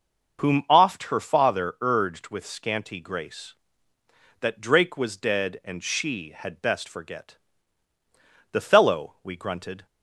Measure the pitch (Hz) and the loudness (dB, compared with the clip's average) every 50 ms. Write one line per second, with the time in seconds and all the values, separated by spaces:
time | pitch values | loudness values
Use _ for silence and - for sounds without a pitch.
0 | _ _ _ _ _ _ _ - - 147 143 143 - - 147 165 185 190 - - | _ _ _ _ _ _ _ -2 0 0 0 0 4 6 8 8 8 6 2 -10
1 | - - 135 110 - - - 147 135 127 101 95 90 87 - _ 123 127 123 113 | -8 -4 -4 -4 -2 0 2 4 4 4 2 0 -4 -4 -6 _ -2 -2 0 0
2 | 101 92 82 80 - - 104 98 - - - - - 113 107 110 104 - 104 90 | 0 -2 -6 -12 -16 -12 -12 -12 -10 -10 -14 -10 -6 -6 -6 -6 -6 -10 -16 -16
3 | 80 - 92 87 78 71 - - - - - _ _ _ _ _ _ _ _ _ | -12 -8 -8 -8 -8 -10 -16 -18 -18 -18 -20 _ _ _ _ _ _ _ _ _
4 | _ _ _ _ _ _ _ _ - 117 - - 113 113 139 170 180 180 - 143 | _ _ _ _ _ _ _ _ -4 -4 -4 -4 2 4 6 6 6 2 -2 -4
5 | 127 110 104 98 - 113 101 101 98 95 90 - _ - 90 87 - - - - | -4 -4 -4 -4 -2 0 0 0 0 -2 -6 -10 _ -12 -12 -10 -8 -6 -6 -4
6 | - 156 127 98 80 78 - - - 95 82 _ - 120 101 - - - - 87 | -4 -4 -6 -8 -10 -12 -16 -12 -12 -12 -12 _ -2 -2 -2 -2 -6 -14 -14 -14
7 | 82 - 87 80 - - - _ _ _ _ _ _ _ _ _ _ _ _ _ | -12 -12 -14 -14 -14 -20 -20 _ _ _ _ _ _ _ _ _ _ _ _ _
8 | _ _ _ _ _ _ _ _ _ _ - 104 - - - 208 202 117 87 76 | _ _ _ _ _ _ _ _ _ _ -6 -6 2 6 6 8 8 6 2 -2
9 | 76 - _ _ _ 95 90 85 - 104 90 90 - 95 95 98 - _ _ _ | -6 -14 _ _ _ -12 -12 -8 -6 -8 -8 -8 -8 -12 -14 -14 -16 _ _ _